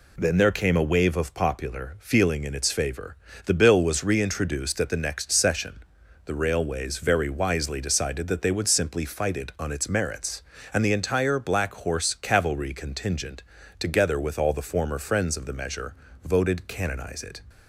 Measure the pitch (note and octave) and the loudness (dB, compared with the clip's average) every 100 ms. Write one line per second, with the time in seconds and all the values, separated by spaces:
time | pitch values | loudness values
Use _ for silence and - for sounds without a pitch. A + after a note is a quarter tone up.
0 | _ - E2 F2 G2+ - G2 F2 D#2 F2 | _ -2 2 6 4 4 2 4 4 4
1 | F2+ E2+ D#2 - F2 - C#2+ C2 C2+ E2 | 4 2 -4 0 0 0 -8 -8 -10 -14
2 | - A2+ F2+ D#2 D2 C#2 - - D2 B1+ | 2 4 6 2 -4 -2 -2 0 -2 -4
3 | G1+ - - - - F2 A2+ G2 E2 D#2 | -12 -16 -20 -10 -2 6 8 8 4 0
4 | G2+ G#2+ G2+ - F2+ D2 C2+ - D#2+ E2+ | 2 2 2 -2 -2 -2 -4 -2 -2 -2
5 | D2+ - - - F#2+ D#2+ - - - _ | -4 -6 -2 2 2 0 -8 -12 -20 _
6 | - - - D2 D#2+ E2 D#2 C2 C2+ C#2 | -20 -18 -8 -2 0 0 0 -4 -6 -4
7 | E2 E2 D2 C#2+ F#2+ E2+ D2+ C#2+ C#2 - | 2 2 0 -2 0 0 -2 -6 -2 0
8 | C#2+ C#2 E2+ F2+ F#2 G2 G#2+ - D#2+ E2+ | 0 -4 -4 0 0 0 0 0 0 -4
9 | D#2 - G2+ D2+ C2 - D2+ C#2+ - G#2 | -6 -4 -4 -4 -8 -8 -6 -6 -2 -2
10 | E2 G#1 - - - - - G#2+ G#2+ G#2 | -2 -6 -8 -10 -14 -20 -4 0 2 0
11 | F#2+ C3 C3 C#3 A2+ G2+ G2+ - - E2 | 0 0 0 0 0 0 0 -4 -2 -2
12 | - - - G#2 E2+ C#2+ C#2 C2+ C#2+ C#2 | -2 -4 2 2 2 -2 -4 -8 -8 -6
13 | G#2 E2 - C#2 - - - - F2 G#2 | -4 -4 -6 -12 -20 -20 -20 -6 2 4
14 | G2 D2 D2 D2 D2+ C#2+ - F2+ D#2 D2 | 4 2 -2 0 2 0 -2 -2 0 -4
15 | - G#2+ F2 - C2+ C2 C2 - C2 - | 0 0 0 -4 -8 -8 -8 -8 -10 -14
16 | - - - F#2 F#2 F2+ - - F2 B1+ | -20 -16 0 2 4 0 -4 -6 -4 -4
17 | B1 - - - - - | -10 -12 -12 -16 -20 -20